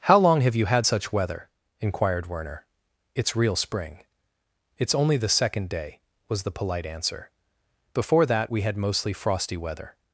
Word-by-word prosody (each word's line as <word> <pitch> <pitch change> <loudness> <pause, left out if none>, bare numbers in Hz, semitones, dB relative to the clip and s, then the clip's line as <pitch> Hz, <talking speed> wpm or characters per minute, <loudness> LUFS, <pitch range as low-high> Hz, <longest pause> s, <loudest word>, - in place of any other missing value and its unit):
"How 185 - +10
long 170 -6 +6
have 125 -2 +3
you 115 -1 +2
had 120 0 +4
such 110 -4 +2
weather?" 100 -4 -3 0.3
inquired 95 -4 -1
Werner. 80 -4 -9 0.5
"It's - - 0
real 115 -5 +2
spring." - - -4 0.7
"It's - - +1
only 145 +1 +3
the 110 -4 -2
second 100 -1 +2
day," 80 -4 -8 0.3
was 105 -3 -2
the 100 -2 -6
polite 90 -4 -4
answer. 80 +1 -5 0.6
"Before 160 0 +4
that 110 -1 0
we 110 -4 -2
had 105 -1 -2
mostly 100 0 -1
frosty 95 -1 -2
weather." 80 -2 -9
105 Hz, 165 wpm, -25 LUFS, 90-115 Hz, 0.7 s, How